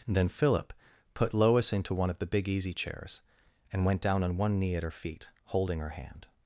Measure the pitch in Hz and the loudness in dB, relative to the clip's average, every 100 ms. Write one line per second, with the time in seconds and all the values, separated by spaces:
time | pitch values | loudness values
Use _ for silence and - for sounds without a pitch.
0 | - 95 90 - 147 98 - - _ _ | 0 2 2 2 2 2 -2 -20 _ _
1 | _ - 113 107 110 120 117 101 - 92 | _ -2 0 4 4 6 4 0 -2 0
2 | 90 87 90 104 98 98 92 87 - - | 0 -2 -2 -2 0 -2 -4 -6 -8 -8
3 | - - _ _ _ _ _ 95 92 95 | -10 -12 _ _ _ _ _ 0 2 2
4 | 101 95 90 87 104 101 95 87 82 - | 2 2 0 0 0 2 0 -2 -4 -8
5 | 82 80 - _ _ 95 95 82 78 78 | -10 -10 -18 _ _ -2 0 -2 -6 -10
6 | 65 80 - _ | -12 -16 -20 _